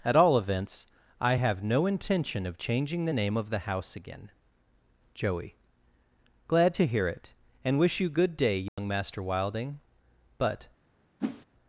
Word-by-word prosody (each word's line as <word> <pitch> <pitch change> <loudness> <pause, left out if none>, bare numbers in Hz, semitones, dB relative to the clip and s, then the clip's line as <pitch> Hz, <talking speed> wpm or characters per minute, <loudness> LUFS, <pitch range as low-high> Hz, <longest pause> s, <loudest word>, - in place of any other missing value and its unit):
"At 120 - +2
all 165 -2 +9
events, 100 -3 -1 0.3
I 125 +1 +4
have 125 -6 +1
no 125 - +2
intention 185 - 0
of 90 -1 -6
changing 145 - -1
the 165 - 0
name 105 -7 0
of 110 -2 -2
the 105 -5 -3
House 95 -2 -4
again, - - -14 0.8
Joey." 90 -5 -4 0.9
"Glad 170 +2 +5
to 180 -1 +4
hear 110 -7 +1
it, - - -7 0.3
and 135 +2 +2
wish 175 +3 +4
you 180 - +2
good 170 +2 +2
day, 100 -11 +2
Young 100 +1 -7
Master 100 0 -3
Wilding. 105 +9 -3 0.6
But - - -2
120 Hz, 150 wpm, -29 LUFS, 100-160 Hz, 0.9 s, all